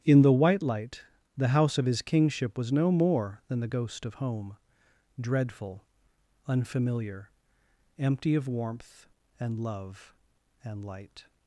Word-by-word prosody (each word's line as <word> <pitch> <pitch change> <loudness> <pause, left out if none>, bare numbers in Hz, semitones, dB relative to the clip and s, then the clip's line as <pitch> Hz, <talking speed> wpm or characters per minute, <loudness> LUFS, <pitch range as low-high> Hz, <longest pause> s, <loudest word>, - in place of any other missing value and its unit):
In 145 -3 +10
the 140 0 +9
white 165 +8 +5
light 115 -3 -5 0.3
the 130 -2 +1
house 150 +2 +4
of 140 - +1
his 125 -2 +1
kingship 145 -8 +1
was 125 -1 -4
no 160 +6 +3
more 165 - +1
than 125 - -3
the 120 - -4
ghost 120 0 -6
of 110 -3 -8
home, 110 -6 -7 0.6
dreadful, 120 -6 -4 0.6
unfamiliar, 120 -6 -3 0.7
empty 135 +3 +1
of 140 -3 -1
warmth 115 -1 -7 0.3
and 115 -2 -5
love 100 -4 -9 0.5
and 105 -3 -11
light. 100 0 -15
120 Hz, 135 wpm, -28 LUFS, 110-135 Hz, 0.7 s, In